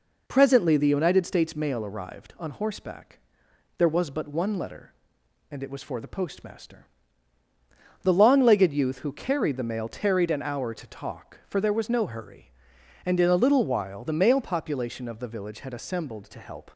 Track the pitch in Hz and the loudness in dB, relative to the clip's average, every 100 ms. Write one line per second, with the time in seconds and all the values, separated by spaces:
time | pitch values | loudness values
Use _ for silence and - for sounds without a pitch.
0 | _ _ _ 254 277 254 175 151 147 143 | _ _ _ 4 6 6 6 4 4 4
1 | 165 185 175 180 165 147 151 123 104 101 | 4 2 2 -2 -2 -2 -4 -2 -4 -6
2 | 92 - - - 160 131 214 - - - | -8 -12 -18 -10 -10 -6 -6 -6 -12 -14
3 | - - _ _ _ _ _ _ 170 160 | -18 -20 _ _ _ _ _ _ 2 2
4 | 151 143 147 147 202 202 107 80 - _ | -2 -6 -6 -4 -2 -4 -6 -10 -18 _
5 | _ _ _ _ _ 143 131 135 - 123 | _ _ _ _ _ -10 -8 -10 -8 -8
6 | 123 - 180 - - - - 95 _ _ | -6 -6 -6 -6 -16 -18 -20 -20 _ _
7 | _ _ _ _ _ _ _ _ _ _ | _ _ _ _ _ _ _ _ _ _
8 | 185 175 220 277 247 208 180 143 127 131 | 0 6 6 8 6 6 6 2 -2 -2
9 | 147 - - 285 190 127 117 113 113 - | -8 -6 -4 0 0 -2 -4 -4 -6 -4
10 | 208 185 170 143 135 143 123 113 - - | 0 2 2 0 -2 -4 -4 -8 -14 -10
11 | 135 85 _ - _ 196 214 214 220 240 | -8 -8 _ -20 _ -2 0 0 0 -2
12 | 175 113 101 101 - _ _ _ - - | -2 -6 -12 -20 -20 _ _ _ -20 -8
13 | 185 180 175 180 262 285 160 117 98 98 | -2 2 4 4 4 4 2 -2 -4 -8
14 | 123 156 202 269 - 165 151 135 123 - | -4 2 2 2 0 -6 -4 -4 -4 -6
15 | 120 113 120 110 101 104 135 117 - 180 | -10 -8 -8 -8 -8 -10 -12 -12 -6 -6
16 | 151 110 104 110 - 76 - | -6 -10 -14 -18 -14 -14 -14